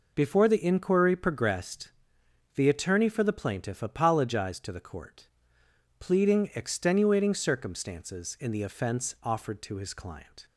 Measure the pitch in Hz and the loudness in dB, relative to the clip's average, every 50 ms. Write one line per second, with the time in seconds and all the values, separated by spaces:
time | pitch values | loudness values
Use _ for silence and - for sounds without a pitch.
0 | _ _ _ - 147 135 - 196 214 226 220 202 165 175 185 185 - - 190 180 | _ _ _ -2 -2 2 4 4 6 6 4 2 2 0 0 0 2 2 4 4
1 | 180 180 185 180 - 185 151 120 117 107 95 90 90 - - - - - _ _ | 4 4 2 2 -2 -4 -2 0 0 0 0 -2 -6 -12 -14 -16 -16 -20 _ _
2 | _ _ _ _ _ _ _ _ _ _ _ - 135 143 143 - - 180 190 208 | _ _ _ _ _ _ _ _ _ _ _ 2 4 4 4 2 0 0 2 2
3 | 226 220 - - 214 202 - - - 135 101 92 - 104 95 - 117 110 _ - | 2 2 2 0 0 0 -2 -2 -4 -4 -4 -4 -6 -10 -8 -8 -8 -8 _ 2
4 | 160 165 165 156 135 120 117 107 95 92 90 - - - 87 87 _ - - 87 | 4 4 4 4 2 0 0 -2 -2 -4 -6 -8 -10 -10 -10 -10 _ -12 -12 -12
5 | 71 - _ - - _ _ _ _ _ _ _ _ _ _ _ _ _ _ _ | -12 -12 _ -20 -20 _ _ _ _ _ _ _ _ _ _ _ _ _ _ _
6 | - - 180 190 202 202 208 208 208 196 - 117 - - - - - 175 180 202 | -2 2 2 4 6 4 4 2 2 -2 -6 -8 -8 -6 -8 -2 0 2 4 4
7 | 208 208 202 202 202 202 196 - - - 135 127 - 98 85 - - 107 90 85 | 4 4 4 4 2 2 0 0 0 0 0 0 -2 -10 -10 -8 -10 -10 -10 -10
8 | - - 95 90 85 - - _ 143 120 107 104 101 95 - - 131 117 117 123 | -12 -12 -12 -10 -10 -12 -12 _ -6 -4 -4 -4 -4 -6 -4 -4 -4 -2 -2 -4
9 | - - - _ - 117 113 110 - - 107 - - - 107 98 101 95 - - | -4 -8 -10 _ -4 -4 -4 -4 -4 -8 -10 -10 -8 -10 -8 -8 -8 -10 -12 -12
10 | - 90 80 82 82 - _ - - _ _ | -12 -12 -12 -14 -16 -20 _ -20 -20 _ _